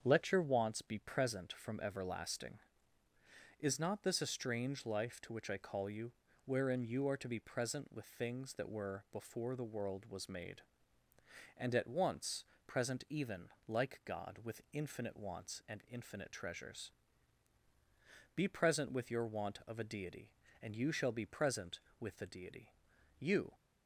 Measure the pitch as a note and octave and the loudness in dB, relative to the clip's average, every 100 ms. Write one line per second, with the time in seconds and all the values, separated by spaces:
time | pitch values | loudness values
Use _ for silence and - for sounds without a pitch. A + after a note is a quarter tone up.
0 | B2 D#3 - F#3+ D3+ B2+ A2 - - A2 | 8 8 8 4 6 6 4 0 -4 -6
1 | - - B2+ G#2 F2 - - G#2+ G#2 G2 | -2 2 2 0 -8 -10 -6 -2 -2 -2
2 | F#2 F2+ D#2+ - A#1+ - - _ _ _ | -2 -2 -4 -4 -6 -10 -20 _ _ _
3 | _ _ - - - - D3 - E3+ G#3 | _ _ -20 -20 -20 -2 0 2 2 2
4 | F#3+ - C#3+ - C3 A#2 B2+ C#3 A#2 G#2+ | 2 2 0 0 0 0 0 -2 0 2
5 | A#2+ - - A2+ - G2+ - G2+ G2+ G#2+ | 0 -4 -6 -6 -2 -4 -2 -2 0 -2
6 | A#2 _ _ _ - C3 C3+ B2+ A#2 B2 | -6 _ _ _ 0 4 4 4 2 2
7 | C#3 C3+ B2 A2+ - - A#2 D3 - A2+ | 2 2 0 -4 -2 0 0 -2 -6 -12
8 | - - A#2+ B2 C3 - - G#2+ G2 G2 | -12 -4 -2 -2 -6 -6 -4 -2 -2 -4
9 | - G#2 - B2 A#2+ B2+ A#2 G#2+ G2 F#2+ | -6 -10 -6 -2 -2 -2 -2 0 0 -2
10 | A2 F#2+ - F#2 F2+ - - _ _ _ | -6 -8 -4 -6 -6 -10 -16 _ _ _
11 | _ - - - - - B2 A#2+ - C#3+ | _ -20 -20 -18 -18 -4 2 2 2 4
12 | F3 F2 - - - - - C3 A#2+ B2+ | 4 2 -4 -4 -8 -20 -2 0 2 0
13 | - D3+ B2+ F#2 F#2+ - - A2 C3+ - | -2 -2 -2 -4 -6 -16 0 2 2 -2
14 | - F2 F2+ G#2 A2+ - - D3 D3+ - | -6 -6 -6 -6 -8 -8 -6 -4 -4 -4
15 | A#2+ - G2+ F2 - - - G#2 - A#2+ | -4 -4 -6 -6 -6 -10 -8 -10 -6 -10
16 | - G#2 E2+ - F2 E2+ - - - _ | -8 -8 -8 -6 -6 -6 -8 -10 -12 _
17 | _ _ _ _ _ _ _ _ _ _ | _ _ _ _ _ _ _ _ _ _
18 | - - - - F#3+ - E3 D3 C#3 B2+ | -20 -20 -6 0 0 6 6 6 2 0
19 | A#2+ A#2 A#2 G#2+ G2+ - - A2+ G#2+ G#2+ | 0 0 0 0 0 -2 -8 -6 -4 -4
20 | F2+ F#2 - _ - - A2+ G#2+ C#3 D#3 | -4 -8 -16 _ -20 -10 -6 0 0 4
21 | C3 A#2 G#2 - D3+ A2+ F2+ - _ _ | 2 2 -4 2 2 2 -6 -12 _ _
22 | A2 - - F#2 F2+ - - _ _ _ | -8 -6 -10 -8 -12 -12 -18 _ _ _
23 | - _ C3+ F#3+ - - _ _ | -20 _ 2 2 2 -10 _ _